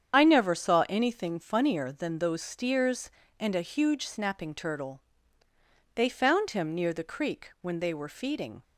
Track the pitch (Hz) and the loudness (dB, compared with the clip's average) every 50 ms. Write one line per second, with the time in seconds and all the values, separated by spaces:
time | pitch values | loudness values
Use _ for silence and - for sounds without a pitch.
0 | _ _ - 269 302 320 320 262 208 180 170 - - - 175 165 - - 190 214 | _ _ 6 6 8 8 8 6 6 2 -2 -2 2 4 4 4 4 2 0 0
1 | 240 247 226 - - 170 165 170 - - - 220 269 302 220 151 135 127 147 _ | 0 -2 -2 -4 -6 -6 -6 -6 -6 -2 0 2 2 2 0 0 -4 -6 -6 _
2 | 175 170 165 160 175 170 165 160 - - - - 247 247 262 262 254 254 254 - | -6 -6 -2 -2 -2 -2 -2 -4 -8 -12 -10 -6 -4 -2 0 2 0 0 -2 -4
3 | - - _ _ _ _ _ _ 214 214 190 175 170 - - 294 302 302 302 269 | -10 -16 _ _ _ _ _ _ -4 -2 -2 -2 -4 -4 -2 0 0 0 0 -2
4 | - - - - 208 196 196 - 170 156 147 - - 165 156 143 139 135 135 135 | -4 -10 -6 -4 -4 -4 -4 -4 -8 -10 -10 -6 -6 -6 -4 -4 -6 -10 -10 -16
5 | _ _ _ _ _ _ _ _ _ _ _ _ _ _ _ _ _ _ _ - | _ _ _ _ _ _ _ _ _ _ _ _ _ _ _ _ _ _ _ 0
6 | 233 254 - - 262 262 320 392 427 381 - 208 165 156 160 175 175 170 165 170 | 0 0 2 2 2 4 4 4 0 -2 -2 -4 -4 -2 -2 -2 -2 -2 -2 -4
7 | 160 - - - 302 254 165 _ - - _ _ - 180 175 165 175 170 160 147 | -8 -10 -6 -4 -4 -4 -4 _ -12 -20 _ _ -8 -6 -4 -4 -4 -4 -4 -6
8 | 147 151 - - 240 269 302 262 165 117 101 - _ _ _ | -8 -12 -10 -8 -6 -6 -4 -4 -6 -10 -10 -16 _ _ _